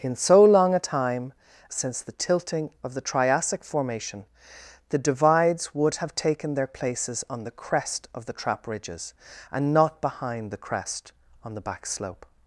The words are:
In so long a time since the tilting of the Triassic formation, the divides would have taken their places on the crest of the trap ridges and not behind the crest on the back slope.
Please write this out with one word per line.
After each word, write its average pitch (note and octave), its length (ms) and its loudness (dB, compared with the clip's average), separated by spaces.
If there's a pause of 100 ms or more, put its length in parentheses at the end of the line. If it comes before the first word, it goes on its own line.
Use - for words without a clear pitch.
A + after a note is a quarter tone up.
In B2+ 120 -4
so F#3+ 280 8
long F#3+ 300 8
a F3+ 60 2
time B2+ 520 -2 (360)
since - 320 -8
the - 120 -14
tilting E3+ 580 -2 (140)
of B2+ 100 -8
the C3+ 80 -6
Triassic C#3 640 0
formation, A#2 600 -6 (680)
the D3 100 0
divides D#3 760 2
would D3 220 0
have - 180 -8
taken D3+ 400 -2
their C3+ 140 -2
places B2 600 -6
on A#2+ 140 -8
the A2+ 80 -10
crest - 640 -4
of A#2 120 -12
the A#2+ 60 -10
trap - 360 -6
ridges G2+ 440 -10 (380)
and C#3+ 220 0
not D#3 300 2
behind A#2+ 480 -6
the G2+ 80 -8
crest - 540 -8 (300)
on A2 120 -12
the G#2+ 80 -8
back - 240 -10
slope. - 400 -10 (200)